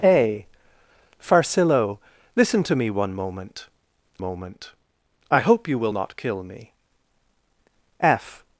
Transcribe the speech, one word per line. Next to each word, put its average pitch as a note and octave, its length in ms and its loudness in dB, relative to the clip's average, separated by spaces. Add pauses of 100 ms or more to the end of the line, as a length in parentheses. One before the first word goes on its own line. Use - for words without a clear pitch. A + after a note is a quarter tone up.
A. A#2+ 420 4 (720)
Farcillo, D3+ 800 2 (360)
listen A3 280 2
to E3+ 120 0
me A#2+ 140 0
one G2 240 -2
moment F#2+ 540 -10 (500)
moment; F#2 560 -12 (580)
I C3+ 100 2
hope A3 280 0
you C#3 100 -4
will A2 160 -4
not G2 240 -6
kill G2+ 260 -8
me. F#2 300 -18 (1300)
F. - 460 0 (140)